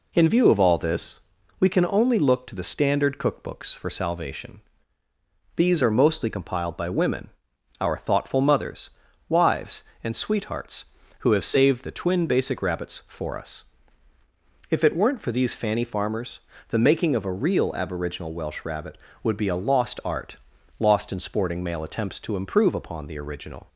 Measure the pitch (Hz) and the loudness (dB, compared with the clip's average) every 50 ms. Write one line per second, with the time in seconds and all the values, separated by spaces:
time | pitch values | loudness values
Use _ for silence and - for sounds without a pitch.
0 | _ _ _ 175 165 156 196 247 254 170 110 98 95 90 87 82 - 82 82 85 | _ _ _ 4 4 4 4 6 6 6 6 6 6 4 4 2 2 -2 0 0
1 | - - - - _ _ _ _ _ _ _ _ 190 190 - 185 175 175 196 202 | -2 -4 -6 -14 _ _ _ _ _ _ _ _ 0 2 4 2 2 2 2 2
2 | 240 254 247 202 151 131 127 123 - - 107 92 87 - - - 143 139 143 143 | 2 2 2 2 4 4 2 2 0 -10 -8 -6 -4 -4 -2 0 0 0 2 2
3 | 143 143 135 - - 113 - - - - 78 - - - - - - 92 - - | 0 0 -2 0 -2 -2 -2 -2 -12 -12 -10 -8 -8 -10 -8 -6 -8 -8 -6 -4
4 | 95 85 87 85 80 69 67 - - - - 101 _ _ _ _ _ _ _ _ | -4 -4 -4 -4 -6 -8 -8 -10 -14 -14 -18 -20 _ _ _ _ _ _ _ _
5 | _ _ _ _ _ _ _ _ _ _ _ - 175 180 180 156 127 113 107 117 | _ _ _ _ _ _ _ _ _ _ _ 0 2 2 4 2 2 2 4 4
6 | 139 160 160 - - 110 - 101 85 - 92 87 85 85 82 - 85 87 95 139 | 4 4 2 0 -4 -4 -4 -4 -6 -4 -4 -2 -2 -4 -4 -4 -4 -2 0 0
7 | 180 156 92 57 - - _ _ _ _ _ _ _ _ - _ 98 87 78 - | 0 0 -2 -4 -8 -16 _ _ _ _ _ _ _ _ -8 _ -2 -2 -2 -4
8 | - - 101 101 - - - 135 135 143 147 117 95 - - - - - _ _ | -2 0 0 0 0 0 -2 0 2 2 2 2 0 -6 -10 -12 -18 -18 _ _
9 | _ _ _ _ _ _ 160 170 175 143 90 - - 110 - - - - _ _ | _ _ _ _ _ _ 2 4 4 4 2 0 -4 -10 -12 -12 -12 -18 _ _
10 | - 113 113 - - - 214 208 - - - 69 - - - - - _ _ _ | -8 -6 -6 -6 -2 -2 -2 -2 -2 -4 -8 -8 -6 -10 -12 -14 -14 _ _ _
11 | - _ - _ - 123 107 98 95 - - 135 135 139 131 120 - - - - | -20 _ -20 _ 2 4 4 4 4 4 4 6 6 6 4 2 -4 -10 -10 -2
12 | - 175 185 180 170 151 131 127 120 - 127 - - 90 82 - 85 - - - | 0 0 2 2 2 2 2 2 2 0 -2 -2 0 -2 -2 -2 -6 -8 -8 -10
13 | - _ - - 90 78 58 52 - - - - - _ _ _ _ _ _ _ | -10 _ -10 -6 -6 -6 -6 -8 -10 -12 -16 -16 -18 _ _ _ _ _ _ _
14 | _ _ _ _ _ _ _ _ _ _ _ _ - _ 165 147 165 151 156 165 | _ _ _ _ _ _ _ _ _ _ _ _ -4 _ 0 2 2 2 4 4
15 | 196 254 285 214 - - 110 123 131 117 - - - 107 110 117 117 - - 104 | 0 0 0 -2 -4 -2 0 0 0 0 -2 -2 -2 -2 -2 -2 -2 -2 -2 -2
16 | 101 107 107 113 123 - - - _ _ - - - _ - 113 113 135 165 165 | -2 -2 -4 -6 -8 -10 -14 -18 _ _ -20 -20 -10 _ 0 4 4 4 4 4
17 | 180 160 139 110 92 98 92 95 123 170 202 165 107 87 - - 92 87 92 87 | 2 0 0 0 -2 -2 -4 -2 -2 0 2 2 0 0 -2 -4 -6 -4 -4 -4
18 | 90 87 - - 90 80 80 85 78 76 - - - 82 80 78 76 80 - - | -4 -4 -4 -6 -8 -8 -6 -6 -6 -6 -8 -8 -8 -6 -6 -6 -8 -10 -14 -16
19 | - - - - - 113 107 104 104 98 90 90 95 123 139 127 123 - - - | -20 -20 -20 -4 -2 -2 -2 0 -2 -2 -2 -2 0 0 0 0 0 -2 -6 -8
20 | - 92 80 67 - - - - - _ _ _ _ _ _ _ 110 107 104 101 | -6 -6 -6 -6 -8 -12 -20 -20 -20 _ _ _ _ _ _ _ 4 4 4 4
21 | - - 101 90 - - - 110 95 87 85 90 90 87 85 80 78 - - - | 2 -4 -4 -6 -6 -4 -2 -2 0 0 -2 -4 -4 -4 -4 -4 -6 -6 -4 -6
22 | 107 98 - - - - 104 92 95 - - 208 226 175 110 87 - - 82 78 | -6 -6 -6 -10 -6 -6 -4 -4 -4 0 2 2 4 4 0 -2 -6 -6 -10 -8
23 | 76 73 78 73 73 71 73 71 - 80 69 - - _ _ | -8 -8 -8 -8 -8 -8 -10 -10 -10 -14 -14 -14 -16 _ _